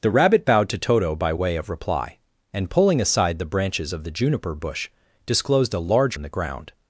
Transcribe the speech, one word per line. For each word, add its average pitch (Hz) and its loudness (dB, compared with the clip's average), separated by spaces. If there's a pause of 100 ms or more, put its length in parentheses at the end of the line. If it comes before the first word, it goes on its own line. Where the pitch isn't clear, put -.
The 113 2
rabbit 170 4
bowed 107 4
to 101 -6
Toto 95 2
by 82 0
way 87 0
of 78 -8
reply, 78 -4 (340)
and 98 -4
pulling 185 4
aside 90 0
the 85 -4
branches 92 -4
of 80 -8
the 82 -10
juniper 113 -2
bush, 76 -8 (380)
disclosed 131 0
a 85 -4
large 117 2
in 73 -8
the 71 -8
ground. 69 -8 (160)